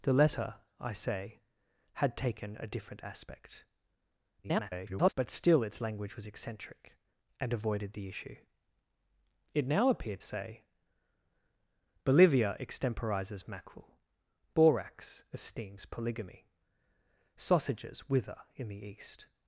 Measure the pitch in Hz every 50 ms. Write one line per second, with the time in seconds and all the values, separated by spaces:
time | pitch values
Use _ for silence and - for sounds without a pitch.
0 | - 139 131 131 151 151 - - 104 101 - - _ _ _ _ - 120 104 -
1 | - 127 104 95 98 107 - _ _ _ _ _ _ _ _ _ _ _ _ -
2 | 180 180 175 - - 127 107 - - 104 104 - - 107 - 107 - - - -
3 | - 101 - - - - - - - - - - - _ _ _ _ _ _ _
4 | _ _ _ _ _ _ _ _ - 101 160 208 104 101 92 90 95 104 101 98
5 | - - - - 123 - - - - 175 165 139 113 104 - - 117 110 107 104
6 | 104 98 - - 104 107 101 - - 123 110 - - - - _ - - - _
7 | _ _ _ _ _ _ _ _ - 113 120 107 107 107 104 101 104 101 - 107
8 | 98 95 92 - - - 113 - _ _ _ _ _ _ _ _ _ _ _ _
9 | _ _ _ _ _ _ _ _ _ _ _ 151 131 131 143 185 240 269 208 -
10 | - 117 98 - - - - 101 98 101 110 - _ _ _ _ _ _ _ _
11 | _ _ _ _ _ _ _ _ _ _ _ _ _ _ _ _ _ _ _ _
12 | _ 135 131 156 185 175 143 127 110 101 - - 123 - - - - 123 113 -
13 | 120 110 104 98 98 98 104 95 - - 104 92 - - - - - _ _ _
14 | _ _ _ _ _ _ _ _ _ _ _ 165 160 160 131 104 90 - _ -
15 | - - - - - _ - - - - - 123 110 95 101 95 - - - -
16 | 117 117 113 113 101 87 - - _ _ _ _ _ _ _ _ _ _ _ _
17 | _ _ _ _ _ _ _ - - - 180 160 - - 120 - - - - -
18 | - - 135 131 101 - - - - _ _ - 127 107 101 101 110 107 98 -
19 | - - - - - _ _ _ _